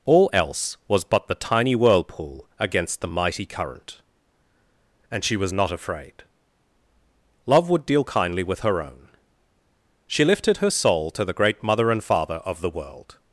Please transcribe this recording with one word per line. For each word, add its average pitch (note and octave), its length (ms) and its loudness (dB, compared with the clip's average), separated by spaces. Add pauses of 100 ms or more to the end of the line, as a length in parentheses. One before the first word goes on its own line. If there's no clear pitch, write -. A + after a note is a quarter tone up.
All F3 280 6
else D#2+ 440 -2 (100)
was G2+ 160 2
but - 240 0
the G#2 80 -2
tiny A#2+ 400 0
whirlpool F2+ 720 2 (100)
against F#2 420 -4
the F2 80 -6
mighty F2 380 -4
current. - 560 -12 (1080)
And G#2+ 140 -6
she A2 120 -2
was F#2+ 160 -2
not F#2+ 200 0
afraid. - 520 -10 (1200)
Love E3 220 4
would E3+ 160 0
deal C#3 200 2
kindly F2+ 380 -2
with F2+ 180 -4
her G2 200 0
own. C2 280 -14 (1000)
She - 180 0
lifted G3+ 340 2
her G3+ 120 0
soul E2 400 0
to G#2 140 -4
the F#2 80 -4
great G#2 300 0
Mother A2 280 2
and A2+ 120 0
Father E2 420 0
of E2+ 160 -6
the F2 100 -2
world. C#2 480 -14 (140)